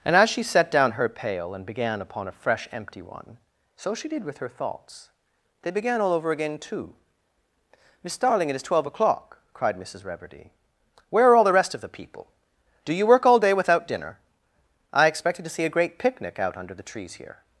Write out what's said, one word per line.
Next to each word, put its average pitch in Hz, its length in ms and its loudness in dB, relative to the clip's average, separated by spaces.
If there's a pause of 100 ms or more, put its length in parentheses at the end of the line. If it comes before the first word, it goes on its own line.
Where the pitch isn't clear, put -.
And 160 120 0
as 214 140 6
she 233 140 -6
set 170 280 2
down 135 220 4
her 117 160 -2
pail 95 440 -8
and 95 120 -12
began 110 360 -6
upon 98 260 -10
a 90 60 -12
fresh - 380 -2
empty 104 300 -14
one, - 360 -20 (400)
so 196 160 -6
she 233 140 -10
did 302 160 -8
with 147 160 -12
her 131 100 -8
thoughts; - 640 -12 (500)
they 170 100 -6
began 220 300 -4
all 196 100 2
over 165 200 0
again 151 260 -4
too. 147 380 -12 (1080)
"Miss 175 100 -12
Starling, 220 360 0
it 135 60 -2
is 131 80 -10
twelve 156 240 0
o'clock," - 560 -2 (100)
cried 104 240 -2
Missus 92 240 -16
Reverdy; 82 480 -14 (600)
"where 240 180 6
are 240 60 8
all 233 80 8
the 196 100 4
rest 185 220 2
of 117 60 -14
the 95 140 -16
people? - 360 -18 (520)
Do 156 120 -4
you 196 100 0
work 240 220 8
all 247 100 8
day 202 160 4
without 180 340 0
dinner? 82 320 -8 (720)
I 151 140 4
expected 170 380 -2
to 160 80 -12
see 165 140 -2
a 160 100 -4
great 170 240 0
picnic 160 400 -4
out 92 180 -4
under 92 160 -14
the 98 160 -18
trees 95 320 -16
here." - 220 -20 (180)